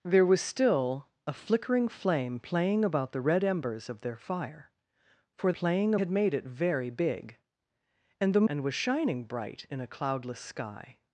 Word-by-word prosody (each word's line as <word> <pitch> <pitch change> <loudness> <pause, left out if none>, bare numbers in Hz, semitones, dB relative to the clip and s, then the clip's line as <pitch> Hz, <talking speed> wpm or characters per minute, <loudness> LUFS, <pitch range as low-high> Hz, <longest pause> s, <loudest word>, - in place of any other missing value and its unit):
There 185 +1 +7
was 185 -1 +6
still 140 - +1 0.2
a 150 - -3
flickering 240 - +1
flame 135 - -1
playing 190 - +1
about 150 -8 0
the 135 - -3
red 165 +8 +3
embers 125 - -2
of 115 -4 -8
their 120 0 -6
fire, 180 +9 -7 0.6
for 185 -2 +2
playing 180 +5 +2
had 195 -2 0
made 200 -1 +2
it 135 - -2
very 130 -1 -1
big; 165 +7 -3 0.8
and 195 -1 +2
the 210 +1 +6
and 145 -8 -4
was 140 -1 -1
shining 255 - 0
bright 115 -2 -8
in 140 - -7
a 125 - -6
cloudless 125 -1 -4
sky. 105 -5 -10
165 Hz, 165 wpm, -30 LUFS, 125-195 Hz, 0.8 s, There